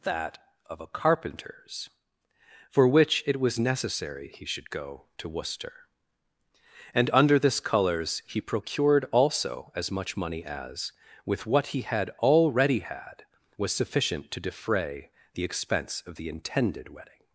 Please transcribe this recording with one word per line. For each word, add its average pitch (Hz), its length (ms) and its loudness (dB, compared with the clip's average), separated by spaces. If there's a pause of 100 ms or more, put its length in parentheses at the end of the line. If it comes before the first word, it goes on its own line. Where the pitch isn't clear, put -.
that 82 340 -4 (280)
of 82 160 -12
a 80 60 -12
carpenters, - 1000 -2 (800)
for 131 180 6
which 151 380 6
it 135 140 0
was 123 200 2
necessary 87 720 -2
he - 160 -16
should - 240 -8
go 71 360 -8 (120)
to - 120 -8
Worcester; - 580 -8 (1040)
and 123 180 4
under 143 280 6
this 135 200 2
colours 87 680 0
he - 160 -4
procured 143 720 0
also 120 640 0
as 90 160 -6
much 95 260 -4
money 82 260 -4
as, 69 480 -10 (340)
with 101 200 -4
what 135 220 2
he 135 140 -4
had 104 280 -4 (100)
already 135 600 4
had, - 440 -12 (340)
was 101 160 -2
sufficient - 580 -2
to - 80 -8
defray 87 680 -4 (240)
the 90 100 -4
expense - 640 -4
of 87 120 -14
the 82 140 -8
intended 80 600 -2
wedding. - 340 -20 (100)